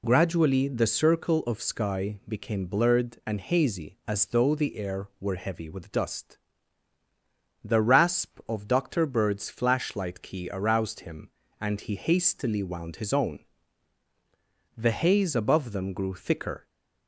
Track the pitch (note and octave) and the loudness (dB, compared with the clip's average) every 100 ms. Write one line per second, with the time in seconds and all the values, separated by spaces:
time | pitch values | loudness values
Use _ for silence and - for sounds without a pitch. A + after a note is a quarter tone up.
0 | - B2+ E3+ E3+ D#3 C3 C#3 B2 A2 - | 4 4 4 4 4 4 0 2 2 4
1 | D#3 E3 - D#3+ - A2 - - G#2 F#2+ | 4 4 2 0 0 -4 -6 -2 -2 0
2 | G2 G#2 - G#2+ - G2+ F2+ G2+ A#2+ A#2+ | -2 -6 -8 -8 -4 -4 -2 2 4 4
3 | B2 - - G#2+ - F3 C#3 G2 D#2 _ | 2 -8 -6 -6 0 2 2 -2 -10 _
4 | - G#2 - A#2+ C3 D3+ C#3+ - G2+ F#2+ | -4 -4 0 2 2 2 -2 -2 -4 -4
5 | G2 _ G2 F#2 G2 F2+ D#2+ F#2 - A#2 | -6 _ -4 -2 -4 -6 -8 -10 -4 -2
6 | F#2+ - - - _ _ _ _ _ _ | -2 -6 -14 -20 _ _ _ _ _ _
7 | _ _ _ _ _ _ G#2+ A2+ A2 C3+ | _ _ _ _ _ _ 0 2 6 6
8 | F3 - - - - G#2+ G#2 B2+ - F3 | 6 0 -8 -12 -8 -6 0 0 0 -2
9 | D#3 A#2+ G#2+ G2+ - - B2 B2+ - G#2 | 0 2 2 0 -6 -2 0 2 -2 -6
10 | F2+ - - F#2 F2 F#2+ G#2 A2+ A2 - | -6 -8 -10 -8 -6 -2 2 2 0 -6
11 | F#2 D#2 - _ _ _ G#2 G#2 - G2+ | -12 -12 -14 _ _ _ -4 -4 -4 -4
12 | - F3+ - - B2 G#2 F#2 F2 E2+ - | 0 2 2 -2 -2 -2 -2 -6 -8 -8
13 | G#2 C#3+ G2+ D2 _ _ _ _ _ _ | -2 0 0 -4 _ _ _ _ _ _
14 | _ _ _ _ _ _ _ - A2+ A2 | _ _ _ _ _ _ _ 0 0 2
15 | E3+ G3+ F#3+ B2+ A2 D#3 B2 G2+ F#2+ F#2+ | 2 4 2 0 2 0 0 -4 -4 -2
16 | F#2+ F#2 - D#3 - - _ _ _ _ | -4 -4 -2 -2 -2 -8 _ _ _ _